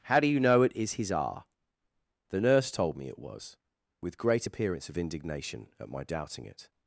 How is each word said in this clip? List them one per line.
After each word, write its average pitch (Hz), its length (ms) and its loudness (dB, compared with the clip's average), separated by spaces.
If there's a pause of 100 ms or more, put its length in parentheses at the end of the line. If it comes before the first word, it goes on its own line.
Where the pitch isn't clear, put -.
How 135 160 4
do 147 60 4
you 147 140 4
know 127 240 8
it - 120 2
is 110 180 -4
his 101 180 -4
r" 69 340 -2 (840)
The 95 120 -2
nurse 131 300 4
told 82 260 -2
me 67 100 -10
it - 120 -14
was, - 380 -16 (440)
with 87 160 -8
great 117 300 0
appearance 98 420 -4
of 76 80 -12
indignation 76 800 -6
at 53 120 -12
my 67 160 -8
doubting 76 400 -8
it. - 240 -18 (180)